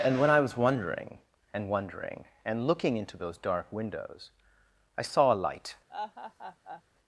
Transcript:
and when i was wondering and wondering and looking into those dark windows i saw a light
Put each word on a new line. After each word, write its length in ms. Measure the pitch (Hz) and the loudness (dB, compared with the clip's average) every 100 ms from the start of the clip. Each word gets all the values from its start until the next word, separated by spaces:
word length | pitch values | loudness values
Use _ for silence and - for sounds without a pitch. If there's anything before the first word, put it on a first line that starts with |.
and 160 | 123 131 | 2 4
when 100 | 147 | 6
i 100 | 151 | 6
was 180 | 131 120 | 4 2
wondering 600 | 123 135 87 - - - _ _ _ | 2 4 -2 -4 -8 -16 _ _ _
and 160 | 101 101 | -6 -2
wondering 560 | 101 101 - - - - _ | -2 -2 -8 -10 -10 -16 _
and 220 | 110 113 131 | -4 -2 0
looking 300 | 170 156 113 | 2 2 0
into 200 | 101 90 | -4 -8
those 200 | 87 82 | -8 -6
dark 300 | 101 90 - | -2 -2 -4
windows 600 | 104 110 82 - - - _ _ _ _ _ _ - | -8 -6 -8 -10 -14 -20 _ _ _ _ _ _ -8
i 60 | |
saw 300 | - - 135 | 0 6 6
a 20 | |
light 400 | 104 82 69 - - _ - 214 240 220 _ 190 180 - 170 _ _ | 6 0 -4 -14 -16 _ -10 -10 -10 -16 _ -16 -16 -18 -18 _ _